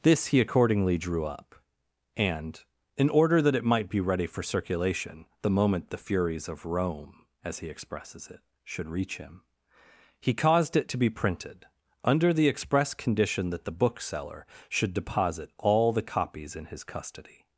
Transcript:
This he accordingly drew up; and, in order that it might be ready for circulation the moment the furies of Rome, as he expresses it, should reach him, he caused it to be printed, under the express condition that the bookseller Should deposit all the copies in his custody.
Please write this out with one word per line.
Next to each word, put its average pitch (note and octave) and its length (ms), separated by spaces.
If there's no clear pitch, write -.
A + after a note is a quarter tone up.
This - 240
he C3+ 140
accordingly G#2 560
drew E2+ 280
up; - 300
and, D#2+ 440
in C3+ 100
order D#3+ 320
that D3 140
it A#2+ 100
might A#2 240
be G#2 120
ready F2+ 260
for - 160
circulation F2+ 840
the G#2 80
moment G2 400
the - 160
furies F2 420
of D2+ 160
Rome, E2+ 600
as E2 160
he E2 80
expresses - 600
it, - 120
should - 240
reach F2+ 300
him, D#2+ 260
he B2+ 140
caused D#3+ 420
it D3+ 140
to - 80
be A#2+ 120
printed, - 560
under D#3+ 280
the D#3 140
express - 480
condition G2+ 540
that F2 160
the E2+ 80
bookseller D#2+ 760
Should G2 240
deposit E2+ 680
all A2+ 320
the A2+ 120
copies D#2 520
in D#2+ 120
his - 180
custody. - 640